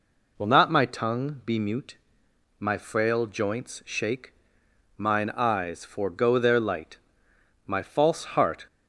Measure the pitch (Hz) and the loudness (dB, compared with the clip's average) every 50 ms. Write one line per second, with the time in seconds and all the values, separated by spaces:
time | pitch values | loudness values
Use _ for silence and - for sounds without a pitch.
0 | _ _ _ _ _ _ _ _ 104 104 131 156 175 160 165 151 127 120 - - | _ _ _ _ _ _ _ _ 0 4 6 6 6 6 4 2 2 0 -2 -4
1 | 117 110 117 120 135 147 151 127 - - 117 110 107 104 110 131 143 - - _ | -4 -2 -2 -4 -6 -6 -8 -8 -4 -4 -2 -2 -2 -2 -4 -6 -8 -12 -20 _
2 | _ _ _ _ _ _ _ _ _ _ _ _ 101 104 104 95 - - - 110 | _ _ _ _ _ _ _ _ _ _ _ _ -4 -4 -4 -4 -6 -4 -2 0
3 | 110 113 117 117 117 107 95 - 107 101 107 120 123 - - - _ - - - | 0 2 0 0 -2 -4 -4 -4 -4 -2 -2 -6 -8 -12 -18 -18 _ -10 -6 -4
4 | 113 107 127 - - - _ _ _ _ _ _ _ _ _ _ _ _ _ - | -4 -4 -4 -6 -8 -20 _ _ _ _ _ _ _ _ _ _ _ _ _ -4
5 | 101 107 107 107 104 - - - 123 117 107 95 90 87 85 - - - - 104 | 0 0 0 0 0 -4 -2 0 0 0 0 0 -2 -6 -8 -12 -14 -14 -6 -4
6 | 101 92 87 95 120 120 123 127 120 120 120 120 113 104 90 80 80 _ - _ | -4 -4 0 2 2 4 4 4 4 4 4 4 2 0 -4 -4 -6 _ -20 _
7 | _ _ _ _ _ _ _ _ _ _ _ _ _ - 98 95 95 - - 147 | _ _ _ _ _ _ _ _ _ _ _ _ _ -4 -4 -4 -4 -2 0 2
8 | 147 160 165 - - - - 151 123 85 78 - - _ _ _ _ | 2 2 2 -2 -10 -4 0 2 2 2 0 -8 -14 _ _ _ _